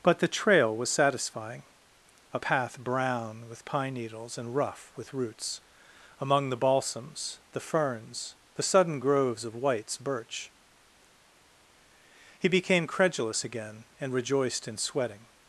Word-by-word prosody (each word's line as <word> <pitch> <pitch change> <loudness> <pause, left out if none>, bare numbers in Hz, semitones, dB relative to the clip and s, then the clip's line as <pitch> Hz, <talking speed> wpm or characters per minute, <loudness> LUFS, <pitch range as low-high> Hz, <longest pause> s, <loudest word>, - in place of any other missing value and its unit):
But 175 -1 +6
the 175 - +4
trail 170 - +5
was 120 +1 -2
satisfying: 115 - +1 0.7
a - - -2
path - - 0
brown 120 -3 -2
with 115 0 -15
pine 135 -2 -2
needles 115 0 -9
and 120 +1 -8
rough 145 - -2
with 150 - -13
roots, 125 -5 -4 0.6
among 140 -1 +3
the 125 - -1
balsams, 135 +2 0
the - - -6
ferns, 125 -7 -3 0.2
the - - -4
sudden 170 -8 +5
groves 130 -4 +2
of 115 0 -9
whites 120 -4 -1
birch. 135 -5 -6 1.9
He 190 - +3
became 185 -2 +4
credulous 170 - +2
again, 110 -1 -10
and 140 -3 -5
rejoiced 130 0 0
in 115 - -8
sweating. 115 0 -3
125 Hz, 130 wpm, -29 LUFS, 115-140 Hz, 1.9 s, But